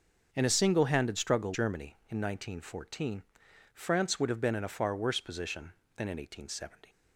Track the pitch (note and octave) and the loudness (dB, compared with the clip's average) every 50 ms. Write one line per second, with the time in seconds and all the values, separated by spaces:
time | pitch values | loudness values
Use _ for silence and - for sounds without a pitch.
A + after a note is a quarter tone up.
0 | _ _ _ _ _ _ _ C3+ B2+ B2 - - G3 G3 F#3 E3 D3+ C3 C#3+ C3+ | _ _ _ _ _ _ _ 2 4 4 4 6 6 6 6 6 6 6 4 4
1 | B2+ A#2 G#2+ - - - B2+ A#2 G#2 G2 F#2 - A#2 A2 F#2 D#2+ C#2 D2 - _ | 4 2 0 -2 2 2 2 2 2 -2 0 0 0 0 0 -4 -8 -12 -16 _
2 | _ _ A#2 G#2+ G#2 G2+ G2+ F#2+ - G#2 F#2+ E2+ - - - F2+ D2+ _ - - | _ _ -4 -2 -2 -2 -4 -6 -8 -10 -10 -10 -10 -10 -10 -10 -10 _ -8 -6
3 | D#3+ B2+ G#2 F#2+ - _ _ _ - - - - - _ _ - - - E3+ F3+ | -4 -4 -4 -6 -10 _ _ _ -20 -20 -20 -20 -20 _ _ -10 -2 0 2 2
4 | F#3+ F#3 - - C#3 B2 A#2+ A2+ B2 A#2+ A2+ G#2 G2+ G2 - - A2+ G#2 G2+ G2 | 2 0 0 0 0 0 2 2 2 2 2 0 -2 -4 -2 0 0 0 0 0
5 | G#2+ B2+ B2+ - - - A2 F2 F2 E2+ - E2+ D#2 E2 - _ _ _ _ - | 0 0 0 -2 -6 -6 -6 -6 -6 -6 -6 -8 -10 -14 -16 _ _ _ _ -6
6 | A2 G2 F2 D#2 C#2+ - - - C#2+ C#2 - - - - - _ - - _ _ | -4 -4 -4 -6 -8 -10 -12 -14 -12 -10 -8 -10 -10 -12 -14 _ -20 -20 _ _
7 | _ _ _ | _ _ _